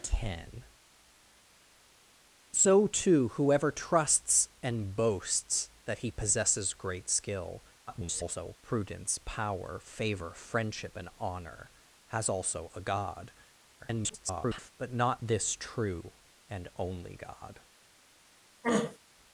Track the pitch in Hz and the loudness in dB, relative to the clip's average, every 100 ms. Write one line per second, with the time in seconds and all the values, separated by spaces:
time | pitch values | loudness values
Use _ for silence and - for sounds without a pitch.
0 | - - 110 85 - - - - _ - | 0 0 0 -6 -10 -16 -18 -20 _ -20
1 | - - - - _ _ _ - _ _ | -20 -20 -20 -20 _ _ _ -20 _ _
2 | _ - _ _ _ - 202 196 202 - | _ -20 _ _ _ 4 8 10 8 4
3 | 196 160 117 - 143 143 151 - - 170 | 6 6 6 2 4 6 4 -2 2 2
4 | 147 - - - - - 131 117 101 101 | 6 2 6 4 4 -2 -2 -2 -2 2
5 | 113 95 - - - - - - - 107 | 2 2 0 -2 0 -2 -2 -10 -6 -4
6 | 120 - 110 113 104 - 92 - 98 92 | -4 -2 2 2 4 2 -2 -4 -6 -6
7 | - - - 98 85 92 - - - - | 0 0 0 -4 -6 -10 -14 -18 -14 -8
8 | 87 - 87 - 85 - - 120 98 90 | -6 -4 -4 -6 -8 -12 -4 -4 -2 -6
9 | 95 - - - 107 92 92 82 - - | -6 -6 -6 -4 -4 -4 -6 -10 -12 -4
10 | 110 98 82 - - 117 110 - - - | -2 -2 -6 -12 -4 -2 -2 -6 -10 -10
11 | 90 - 104 90 82 - - - - - | -12 -6 -6 -6 -10 -14 -18 -20 -20 -20
12 | _ 113 - 98 - 87 82 107 95 101 | _ -2 0 0 -2 -6 -8 -8 -4 -2
13 | 95 85 - - - - - _ - 117 | -4 -8 -14 -18 -20 -20 -20 _ -4 -2
14 | 104 - - 90 123 - - - 123 123 | -2 -6 -6 -2 -2 -4 -12 -10 -6 0
15 | 123 127 113 107 - - - - 107 85 | 0 0 0 0 0 -4 -6 -4 -2 -4
16 | - - - - - 98 85 - 92 90 | -10 -18 -20 -20 -12 -12 -10 -6 -4 -4
17 | - - - - - - - - - - | -10 -12 -14 -14 -16 -18 -20 -20 -20 -20
18 | _ - - - - - 240 220 - - | _ -20 -20 -20 -20 -6 2 2 2 -6
19 | _ - - | _ -20 -20